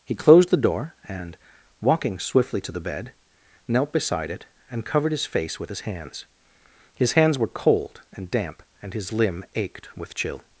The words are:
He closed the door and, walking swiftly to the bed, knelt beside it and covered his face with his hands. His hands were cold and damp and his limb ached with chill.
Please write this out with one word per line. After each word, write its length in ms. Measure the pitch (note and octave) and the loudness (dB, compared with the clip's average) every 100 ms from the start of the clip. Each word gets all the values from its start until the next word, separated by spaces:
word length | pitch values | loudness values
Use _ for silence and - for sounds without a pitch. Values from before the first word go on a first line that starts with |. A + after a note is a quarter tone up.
He 120 | - | -8
closed 340 | A#2 - E3+ F3+ | 2 10 10 8
the 80 | D#3+ | 2
door 380 | A2+ E2+ D#3+ _ - | 2 0 -6 _ -10
and, 300 | F#2+ F2 - - _ _ _ | -10 -10 -14 -20 _ _ _
walking 380 | A2+ D#3+ B2+ F#2 | 0 0 -2 -6
swiftly 420 | - C3 A#2+ G#2 | 2 2 2 -4
to 100 | - | -6
the 80 | E2+ | -8
bed, 340 | E2+ D#2 B2 _ _ _ _ _ - | -6 -8 -10 _ _ _ _ _ -2
knelt 260 | A#2+ C#3+ | -2 0
beside 360 | D#3+ - E2+ D#2 | -2 -2 -4 -4
it 160 | F2+ - _ _ | -8 -12 _ _
and 160 | A#2+ | -10
covered 260 | - D3+ D#3 | -2 0 0
his 140 | D3+ | -4
face 340 | - F#2+ D#2+ - | -2 -2 -4 -8
with 100 | E2 | -10
his 120 | G2+ | -8
hands. 440 | - F2+ D#2 - - _ _ _ _ _ _ | -8 -8 -10 -16 -20 _ _ _ _ _ _
His 200 | _ B2 | _ 2
hands 260 | - D#3+ C3+ | 4 2 2
were 80 | A2+ | -2
cold 540 | - D#3 G#2 C#2+ - _ | 0 2 2 0 -14 _
and 160 | - F2+ | -14 -4
damp 340 | A#2+ E2+ D2 _ _ | -4 -4 -12 _ _
and 120 | G2+ | -10
his 200 | G#2+ F#2 | -8 -6
limb 320 | A2 G#2+ F2 - | 0 0 -2 -8
ached 340 | - G2 - - | -6 -6 -10 -18
with 180 | - D#2+ | -14 -12
chill. 280 | - E2 C2+ _ _ | -6 -6 -8 _ _